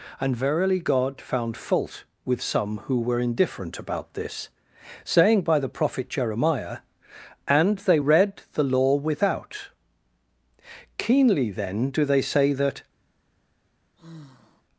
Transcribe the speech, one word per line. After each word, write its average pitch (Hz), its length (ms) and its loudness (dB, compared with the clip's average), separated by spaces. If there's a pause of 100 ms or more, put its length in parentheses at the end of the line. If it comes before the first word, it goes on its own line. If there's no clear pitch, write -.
(180)
And 135 160 0
verily 165 440 0
God 135 420 0
found 117 360 -2
fault - 460 -4 (220)
with 127 160 0
some 107 380 -2
who 127 200 0
were 120 200 0
indifferent 120 600 -2
about 87 340 -6
this, - 360 -8 (540)
saying 196 400 4
by 156 160 2
the 131 100 -2
Prophet - 400 -4
Jeremiah, 117 720 -2 (680)
And 170 320 4
they 165 200 4
read 156 460 2 (100)
the 147 120 0
Law 131 300 2
without. 147 760 -2 (1300)
Keenly 220 540 2
then 101 400 -2
do 147 140 0
they 139 160 2
say 143 320 2
that 139 300 -2 (2000)